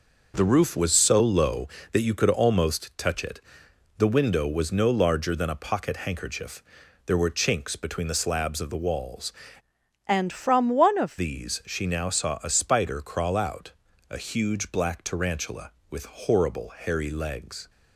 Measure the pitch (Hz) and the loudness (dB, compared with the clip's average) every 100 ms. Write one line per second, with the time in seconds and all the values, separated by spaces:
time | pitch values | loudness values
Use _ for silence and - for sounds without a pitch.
0 | _ _ _ - 95 139 175 - 82 - | _ _ _ 0 6 6 4 2 4 4
1 | - 107 117 90 71 62 64 - - 107 | 6 6 6 4 2 0 -8 -12 -2 0
2 | 113 107 101 - 117 101 80 - - - | 0 2 2 4 4 4 2 0 -8 -4
3 | 90 - - - _ - - _ _ - | -4 -2 -8 -12 _ -20 -20 _ _ 0
4 | 107 131 135 82 73 78 80 95 113 120 | 2 4 2 0 0 -2 0 2 2 4
5 | 87 82 82 82 82 78 - 101 - - | 4 2 -2 -2 -2 -4 -4 -4 -4 -6
6 | - 90 78 - - - _ - - _ | -6 -6 -8 -10 -12 -14 _ -20 -20 _
7 | - 87 85 - - 78 - - 80 - | 0 2 2 0 0 0 -4 -8 -6 -6
8 | 82 80 - 80 78 78 76 78 85 78 | -4 -2 -2 -2 -2 -4 -6 -4 -2 -4
9 | 62 60 - - - - _ _ _ _ | -6 -10 -12 -12 -20 -20 _ _ _ _
10 | - 196 185 - - 254 240 247 349 415 | -2 -2 -2 -4 2 2 4 4 4 4
11 | 202 - 82 65 60 - - - 92 87 | -4 -2 -4 -4 -8 -10 -8 -6 -2 -2
12 | 90 - 82 73 80 - - 123 82 67 | -2 -2 -2 -4 -2 -2 2 0 0 -6
13 | - - 85 98 87 - - _ _ _ | -6 -4 0 0 -2 -6 -16 _ _ _
14 | _ - - 120 107 104 98 95 87 87 | _ -12 -6 -2 -2 -2 -2 -2 -2 -4
15 | - 85 90 82 - 55 - _ _ - | -6 -2 -2 -2 -6 -10 -14 _ _ -10
16 | - - - 107 78 64 57 - - 82 | -10 -6 2 4 4 -2 -10 -8 -4 -2
17 | 76 78 78 64 60 - - _ _ | -2 -4 -6 -8 -12 -16 -16 _ _